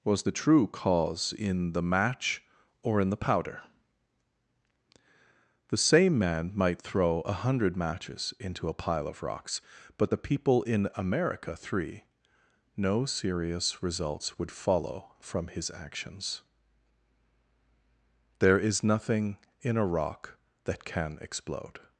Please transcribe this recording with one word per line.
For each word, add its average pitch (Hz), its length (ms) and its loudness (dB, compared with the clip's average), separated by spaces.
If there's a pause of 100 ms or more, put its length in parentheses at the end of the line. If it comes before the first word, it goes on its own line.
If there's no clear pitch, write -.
Was 104 200 2
the 101 100 0
true 147 380 4
cause 85 640 0
in 92 400 -2
the 85 100 0
match 95 600 0 (380)
or 107 180 2
in 95 80 4
the 101 160 -2
powder.' 98 380 -2 (2000)
The 117 80 0
same 170 400 6
man 87 380 0
might 92 260 2
throw 85 420 2
a 101 100 -4
hundred 104 420 0
matches 82 640 -6
into 90 300 -6
a 80 40 -4
pile 78 360 -2
of - 140 -12
rocks, - 380 -8 (360)
but 110 160 2
THE 107 80 0
PEOPLE 135 460 2
IN 107 320 0
AMERICA 95 600 -4
three 92 480 -6 (720)
no 104 300 0
serious 87 760 -4
results 82 560 -4
would 85 140 -6
follow 87 680 -2
from 87 300 -6
his - 220 -8
actions. - 720 -12 (2000)
There 95 180 8
is 101 260 0
nothing 107 540 0 (240)
in 113 160 0
a 107 80 2
rock 80 520 -4 (260)
that 90 200 -6
can 78 380 -4
explode. - 580 -10 (200)